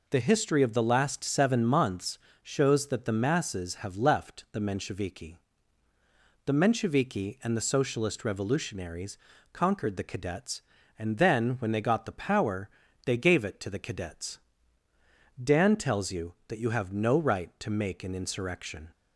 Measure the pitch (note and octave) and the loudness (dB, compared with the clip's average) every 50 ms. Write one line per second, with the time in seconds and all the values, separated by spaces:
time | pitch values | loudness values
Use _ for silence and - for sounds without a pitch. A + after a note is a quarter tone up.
0 | _ _ - C3 A2+ D3 A3 A3 - - E3 D3 C3+ A#2+ G#2+ A#2+ A2+ A#2 A#2+ B2+ | _ _ -2 0 4 4 2 2 2 2 4 4 4 4 4 0 2 4 4 4
1 | C#3 C#3 - - - - - - C#3 C3 C3 A#2+ A#2 A#2 C3+ E3 D#3+ G2+ F#2 F2 | 2 0 -4 -8 -6 -4 2 2 4 4 4 2 4 4 4 4 2 2 -2 -6
2 | - - - _ _ _ _ _ _ - - - D3 C#3 C#3+ C#3+ C#3 - C3 A2 | -8 -10 -10 _ _ _ _ _ _ -10 0 4 4 6 6 4 2 -2 -4 -4
3 | - - A2 A2 A#2 C#3 E3 F3 D#3 - - F#2+ F2+ F2+ - - - G2+ F2+ G2 | -2 -2 0 0 2 2 2 0 0 -2 -6 -6 -6 -6 -8 -8 -8 -8 -4 2
4 | A#2+ D3 C#3 F2+ - - _ - - _ - A2 G#2 G2+ G2 G2 - - G#2 F#2 | 2 2 2 2 -2 -10 _ -20 -20 _ -4 -2 -2 -2 -2 -4 -6 -8 -6 -4
5 | G#2 F2+ - - D#2+ D#2+ E2 _ _ _ _ _ _ _ _ _ _ _ _ _ | -4 -6 -6 -12 -16 -16 -16 _ _ _ _ _ _ _ _ _ _ _ _ _
6 | _ _ _ _ _ _ _ _ _ - C#3 D3 F3 A3 A#3 - - F#3 C#3+ C#3 | _ _ _ _ _ _ _ _ _ 0 2 4 4 4 4 2 0 2 2 2
7 | B2+ B2+ - G2+ F#2+ G2+ - _ - A#2 A#2 A2+ - - - C3+ C3+ C3 - A#2 | 2 2 -2 -4 -4 -4 -8 _ -4 -2 -2 0 0 0 0 0 0 0 -2 -2
8 | A2 G#2 - - - A2+ G2 F#2+ G2+ G2+ B2+ D#3 - - G#2+ F#2+ F2+ E2+ E2 F2 | -2 -4 -4 -4 -4 -4 -2 -2 -2 -2 -2 -2 -2 -8 -10 -10 -10 -8 -8 -8
9 | F#2 G2+ - _ _ - - - _ _ _ - E3+ F#3 G3 G3 - A2+ F#2 F#2 | -10 -10 -12 _ _ -20 -20 -20 _ _ _ -2 0 0 0 0 -4 -6 -4 -6
10 | F#2 - - F#2 F2 F2+ F2 G2 _ - - - _ _ _ _ _ _ _ - | -8 -8 -10 -8 -8 -8 -8 -8 _ -10 -12 -12 _ _ _ _ _ _ _ -8
11 | A2 A2 A2 G#2+ E3 F#3+ D3+ A#2 A2+ A#2+ C3 B2+ A#2 A2 A2 A2 G#2 B2 A2+ A2 | -6 -4 0 2 4 4 4 4 2 0 -2 -2 -2 -2 -2 0 2 0 0 0
12 | - - - - - - G3+ G#3 F3 A2+ F#2 F#2 G2 - _ _ _ _ _ _ | -2 -10 -12 -10 -4 0 0 2 2 0 -2 -6 -8 -12 _ _ _ _ _ _
13 | _ - A#2+ A#2+ B2 F3 F3+ C#3+ G#2 F#2+ - _ - G#2 F#2+ F#2 - - F2+ F#2 | _ -2 -2 2 4 4 4 4 2 -4 -8 _ -10 -8 -8 -8 -8 -8 -8 -8
14 | F2+ D#2 - _ - - - - _ _ _ _ _ _ _ _ _ _ _ _ | -8 -10 -10 _ -12 -12 -12 -14 _ _ _ _ _ _ _ _ _ _ _ _
15 | _ _ _ _ _ _ _ - B2 C3+ D3 D#3 F#3 G#3 A3 G#3+ - C#3 A2+ G2+ | _ _ _ _ _ _ _ -6 2 4 4 6 6 4 4 2 2 0 0 0
16 | F#2+ - G2 E2+ E2 E2+ - _ _ - A#2 G#2+ A#2 A#2 A2 A#2+ G2 F2+ G2 G2+ | -2 -4 -6 -6 -6 -8 -10 _ _ -14 -10 -4 -2 -2 -2 -2 -4 -4 -4 0
17 | G#2+ A#2 C3 E3 D#3+ C3+ G#2 F#2 F2 - _ _ - A2+ G#2 G#2 G#2+ F#2+ F2 _ | 2 4 2 4 4 2 0 0 -2 -8 _ _ -6 -4 -2 -2 -2 -2 -4 _
18 | - F#2 F#2 F#2 F#2 - - - F#2+ F#2 F2+ - - - - - D#2+ D#2+ _ _ | -8 -8 -6 -6 -6 -6 -6 -6 -6 -6 -6 -8 -10 -14 -12 -14 -16 -18 _ _
19 | _ _ _ | _ _ _